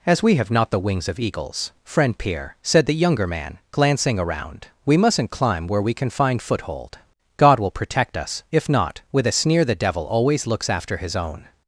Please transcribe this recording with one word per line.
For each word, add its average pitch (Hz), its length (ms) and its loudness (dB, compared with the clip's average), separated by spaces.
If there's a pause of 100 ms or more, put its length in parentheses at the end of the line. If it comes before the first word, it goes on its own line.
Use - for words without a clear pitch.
'As 175 200 2
we 220 120 6
have 113 140 0
not 113 220 2
the 101 80 0
wings 95 280 -2
of 92 120 -6
eagles, 90 520 -6 (120)
friend 135 340 0
Pierre,' 78 460 -6
said 160 240 4
the 151 80 0
younger 160 320 2
man, 80 320 -8 (100)
glancing 143 480 0
around, 82 520 -6 (140)
'we 147 140 4
mustn't 202 320 2
climb 90 380 -2
where 104 140 0
we 113 120 0
can 127 160 -4
find 131 320 0
foothold. 67 560 -6 (400)
God 143 220 8
will 98 100 -2
protect - 480 -4
us; - 320 -10
if 156 200 0
not,' 104 320 0 (100)
with 131 160 0
a 107 60 0
sneer, 160 320 2
'the 113 100 0
Devil 87 320 -2
always 117 400 0
looks 110 220 -2
after 95 280 -4
his 87 200 -6
own. 82 320 -6 (180)